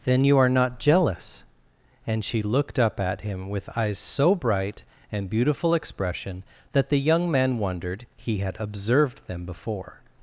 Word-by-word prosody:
"Then 130 +1 +4
you 140 0 +6
are 130 -1 +6
not 125 -1 +2
jealous?" 145 - +2 0.6
And 110 -2 -1
she 115 +1 0
looked 130 +7 0
up 115 -4 +2
at 90 -1 -2
him 95 -2 -6
with 100 -1 -5
eyes 105 -4 -1
so 165 +8 +3
bright 105 - -2 0.3
and 100 -2 -4
beautiful 145 - +2
expression 95 - -3 0.3
that 135 -1 +2
the 145 - +3
young 165 +5 +3
man 130 -4 +2
wondered 95 +1 -4
he 110 -4 -3
had 95 -1 -4
observed 110 +7 0
them 90 -1 -7
before. 90 +1 -8
110 Hz, 165 wpm, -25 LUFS, 95-135 Hz, 0.6 s, you